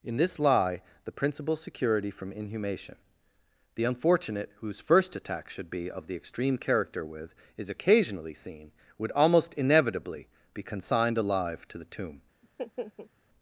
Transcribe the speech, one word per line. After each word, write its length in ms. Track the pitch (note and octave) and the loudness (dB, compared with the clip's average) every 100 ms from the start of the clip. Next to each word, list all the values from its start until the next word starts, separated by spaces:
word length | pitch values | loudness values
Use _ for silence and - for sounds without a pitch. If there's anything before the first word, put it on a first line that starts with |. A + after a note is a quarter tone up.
In 140 | - A#2 | -4 0
this 220 | F3+ - | 0 2
lie 420 | D3 A#2+ F#2 F2+ _ _ | 4 6 4 -2 _ _
the 60 | - | -12
principal 440 | - C#3+ C#3+ D3 | -2 -2 -2 -4
security 540 | D#3 - - A#2+ G#2+ G2+ | -4 -4 -2 0 2 0
from 220 | - F#2+ | -8 -10
inhumation. 640 | G2 G#2 A2 G2+ F#2 - - _ _ _ _ _ _ _ | -8 -8 -4 -4 -4 -8 -16 _ _ _ _ _ _ _
The 80 | - | -2
unfortunate 680 | A#2 B2 D#3+ F3 - G#2 - | -2 2 2 2 0 -6 -6
whose 260 | _ A2 G2+ | _ -8 -8
first 340 | - F3 F#3 | 4 4 4
attack 340 | - - E2+ - | -6 -6 -6 -6
should 200 | - E2+ | -12 -6
be 200 | F2+ F2 | -6 -6
of 180 | F2+ D#2+ | -8 -8
the 80 | |
extreme 420 | F2 - - C3 B2+ | -8 -8 -2 0 0
character 480 | - A#2 G2 F2+ | 2 0 0 -6
with 280 | D#2 D#2 E2 _ - | -8 -10 -12 _ -18
is 140 | - F#2 | -12 -8
occasionally 640 | F#2+ - A3+ C#3+ F#2+ D#2+ | -2 4 6 4 -4 -8
seen, 380 | D2+ G2 D#2 D2+ _ _ - | -10 -14 -14 -18 _ _ -6
would 140 | A2 | -2
almost 420 | C#3+ D#3+ E3+ - | 4 6 6 4
inevitably 760 | - C3+ D#3 B2 F#2 F2+ D2+ - _ _ | -2 4 4 4 -4 -6 -12 -14 _ _
be 100 | - | -12
consigned 540 | - G2+ - A#2+ A#2 A2+ | -8 -8 0 2 2 0
alive 500 | G2+ G2 F2 E2 - | 0 0 -2 -6 -12
to 80 | F2+ | -14
the 80 | |
tomb. 360 | E2 - F2+ C#2+ _ _ _ - A#3+ - G#3+ - G3+ _ _ _ | -12 -10 -10 -10 _ _ _ -12 -10 -8 -10 -12 -20 _ _ _